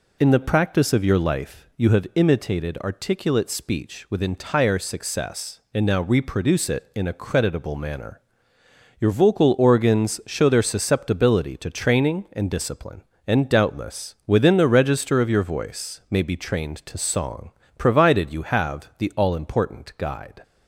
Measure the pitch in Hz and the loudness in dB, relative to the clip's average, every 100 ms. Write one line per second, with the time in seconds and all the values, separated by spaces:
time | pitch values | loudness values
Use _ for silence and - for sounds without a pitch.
0 | _ _ 139 135 135 160 175 - 139 113 | _ _ 4 4 2 0 2 0 2 0
1 | 98 95 82 69 67 - _ - 117 104 | 2 2 2 -4 -6 -16 _ 0 2 2
2 | 90 165 170 131 - 90 85 82 98 98 | 0 0 2 2 0 -4 -4 -6 -8 -8
3 | - 190 170 127 - - - 73 - - | -6 -4 0 0 -2 -8 -6 -6 -6 -20
4 | - 95 95 90 - 151 120 95 - 90 | -8 -4 -4 -6 -4 0 0 0 -4 -10
5 | - - 57 - - - _ 107 104 95 | -8 -6 -8 -10 -14 -16 _ -2 0 0
6 | 87 127 131 104 98 175 - 73 _ 110 | 2 0 0 -2 0 0 -2 -6 _ -6
7 | 90 - - 139 110 82 76 73 76 71 | -6 -6 -2 0 0 -2 -6 -8 -8 -8
8 | 55 - _ _ _ _ _ _ _ _ | -12 -18 _ _ _ _ _ _ _ _
9 | 107 104 202 214 147 120 123 120 117 107 | -2 4 2 4 2 6 4 6 4 2
10 | 110 - - - 147 127 - 101 - 139 | 0 -4 -12 2 4 4 2 -4 -2 -2
11 | - 92 123 104 71 64 87 - - 123 | 0 2 4 2 0 -8 -10 -4 0 2
12 | 143 175 202 107 98 87 - - - - | 2 -2 -8 -6 -4 -4 -6 -12 -14 -18
13 | _ _ - 120 131 113 104 71 57 - | _ _ 0 0 4 2 2 -2 -12 -12
14 | - _ - 104 147 185 151 120 135 139 | -16 _ 2 6 6 6 6 4 4 -2
15 | - 131 117 110 90 76 52 - - - | 0 0 2 0 0 -6 -8 -12 -14 -16
16 | _ 98 82 87 - 87 76 80 - - | _ -2 -2 -6 -4 -6 -6 -10 -12 -8
17 | - - 69 53 - _ _ - 127 120 | -4 -4 -6 -10 -16 _ _ -2 2 4
18 | 165 110 73 80 78 120 76 71 - _ | 4 4 0 -6 -4 -2 -2 -8 -14 _
19 | 104 - 98 82 78 120 92 - - - | -6 -2 -2 -2 -4 -4 -4 -8 -18 -8
20 | 76 60 - - _ _ | -8 -8 -14 -20 _ _